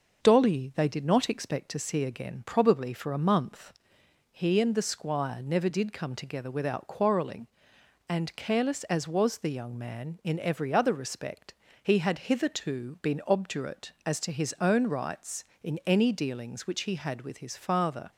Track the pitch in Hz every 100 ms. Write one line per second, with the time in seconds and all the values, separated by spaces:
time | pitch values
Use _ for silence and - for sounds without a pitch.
0 | _ _ 214 233 247 143 131 - 151 151
1 | 143 220 - - - 139 - 147 - 156
2 | 131 123 127 135 - - 226 147 127 123
3 | 147 143 165 202 127 - - _ _ _
4 | _ _ _ - 175 190 233 220 - -
5 | 151 147 139 120 131 175 180 175 214 -
6 | 147 123 131 139 123 139 143 127 - -
7 | 208 196 135 113 117 _ _ _ _ _
8 | - 170 165 - - 220 254 285 - 170
9 | 147 175 226 - 165 131 120 120 120 117
10 | 139 170 170 160 170 160 143 175 247 156
11 | 131 - - - - _ _ _ - 202
12 | 170 170 - 254 202 - - 131 120 156
13 | 151 147 - 196 185 147 131 - - _
14 | - 151 - 139 147 - 175 226 247 139
15 | 123 - - - - _ 175 151 - 185
16 | 240 202 139 123 120 127 - 180 - 175
17 | 151 120 131 127 135 - - 180 175 131
18 | -